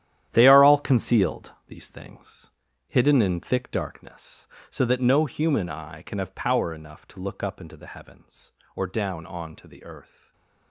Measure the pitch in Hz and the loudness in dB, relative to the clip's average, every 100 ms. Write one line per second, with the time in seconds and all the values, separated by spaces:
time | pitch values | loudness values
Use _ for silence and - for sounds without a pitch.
0 | _ _ _ - 127 139 143 143 - 123 | _ _ _ 4 8 8 8 4 2 0
1 | - 117 85 64 - - _ - - - | 4 2 2 -2 -16 -20 _ -14 -14 -14
2 | - - - - - _ _ _ _ 131 | -16 -16 -20 -20 -20 _ _ _ _ 2
3 | 131 143 98 87 - 127 - 92 73 - | 4 4 2 0 -2 -4 -2 -6 -6 -10
4 | - - - - - - - - 120 123 | -20 -18 -18 -18 -20 -20 -16 -2 0 2
5 | 127 143 151 - 160 131 87 78 78 80 | 4 2 0 -2 0 0 -2 -6 -10 -12
6 | - 101 95 - 123 127 87 80 78 76 | -8 -6 -6 -4 -2 0 -2 -6 -12 -16
7 | - - 95 - 101 - 82 82 85 78 | -16 -8 -8 -6 -8 -6 -14 -14 -14 -14
8 | 73 71 _ - - _ _ - 92 110 | -16 -20 _ -20 -20 _ _ -6 -4 -2
9 | 101 85 85 90 80 78 82 76 85 76 | -2 -4 -8 -8 -8 -12 -18 -16 -14 -16
10 | - _ _ _ _ _ _ | -18 _ _ _ _ _ _